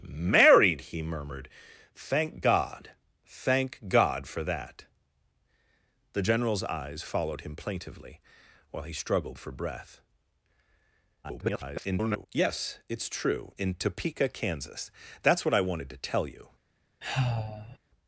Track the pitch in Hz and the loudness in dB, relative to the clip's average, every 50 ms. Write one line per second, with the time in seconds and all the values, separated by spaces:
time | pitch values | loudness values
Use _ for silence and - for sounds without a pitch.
0 | - 62 69 76 85 90 123 185 262 311 277 160 110 92 80 71 - - - 82 | -12 -10 -6 -2 0 4 6 8 10 10 10 10 8 6 4 0 -6 -8 -6 -4
1 | 80 82 82 78 71 73 69 67 65 - - - - - - - - _ _ - | -4 -2 -4 -4 -4 -6 -8 -10 -10 -14 -18 -20 -20 -20 -20 -20 -20 _ _ -18
2 | - - 143 151 160 156 - - - 123 104 85 67 - - - - - - _ | -4 -2 0 0 0 -2 -6 0 4 4 4 4 2 -2 -6 -14 -16 -20 -20 _
3 | _ _ _ _ _ _ - - - 135 131 131 131 131 - - 110 92 107 117 | _ _ _ _ _ _ -20 -4 0 2 2 2 2 -2 -6 -12 -4 4 6 6
4 | 98 73 67 69 67 - - 82 78 87 85 73 60 62 - - - _ _ _ | 6 6 2 -4 -6 -6 -6 -4 -2 -2 -2 -4 -4 -10 -14 -20 -20 _ _ _
5 | _ _ _ _ _ _ _ _ _ _ _ _ _ _ _ _ _ _ _ _ | _ _ _ _ _ _ _ _ _ _ _ _ _ _ _ _ _ _ _ _
6 | _ _ - 104 95 104 113 117 120 117 107 95 - - 80 76 69 71 73 78 | _ _ -2 0 2 4 2 4 2 0 0 0 -2 -4 -4 -4 -4 -6 -8 -10
7 | - - - 95 82 78 76 76 - 80 76 - - 107 98 87 - - 67 69 | -10 -4 -2 0 0 0 -4 -6 -8 -10 -10 -6 -6 -6 -6 -4 -8 -10 -14 -14
8 | 65 62 - - _ - - - - - - - _ _ - 76 73 76 73 - | -14 -16 -16 -18 _ -20 -20 -20 -20 -20 -20 -20 _ _ -10 -8 -8 -6 -8 -8
9 | - - 104 90 76 67 65 - - 67 65 65 - - 64 58 - - - - | 0 2 2 2 2 -2 -10 -10 -12 -12 -8 -6 -6 -6 -6 -8 -12 -16 -20 -20
10 | _ _ _ _ _ _ _ _ _ _ _ _ _ _ _ _ _ _ _ _ | _ _ _ _ _ _ _ _ _ _ _ _ _ _ _ _ _ _ _ _
11 | _ _ _ _ - 71 64 62 - - - - - 69 73 - - 98 92 92 | _ _ _ _ -12 -10 -10 -4 -2 -2 -2 -2 -6 -8 -8 -6 -4 -2 0 0
12 | 110 113 104 101 - _ - 135 185 - - - - - - - _ _ 117 120 | 0 0 -2 -4 -6 _ 0 2 2 2 0 -4 -8 -8 -10 -12 _ _ -6 -6
13 | - - - - - 135 80 62 - - _ - 98 95 90 - - 104 - - | -6 -8 -6 -2 0 0 0 -2 -4 -12 _ -2 -2 -2 -2 0 -2 -4 -2 -2
14 | - 165 - - 143 127 - - - 98 82 71 65 55 50 - - - _ - | -4 -6 0 0 0 0 0 -4 -2 -2 -2 -4 -6 -10 -12 -12 -14 -14 _ -20
15 | - - - - - 139 165 - - 156 123 104 95 92 87 82 - 69 - - | -20 -20 -20 2 4 4 4 4 2 4 4 4 4 2 0 -2 -4 -8 -10 -12
16 | - - - 107 80 71 - - - - _ _ _ _ _ _ _ _ _ _ | -6 -2 0 0 0 -2 -6 -14 -18 -20 _ _ _ _ _ _ _ _ _ _
17 | - - - 135 127 123 117 113 110 107 107 107 110 113 - _ _ _ _ _ | -10 -4 -2 0 0 2 0 -2 -4 -6 -8 -12 -14 -16 -18 _ _ _ _ _
18 | _ | _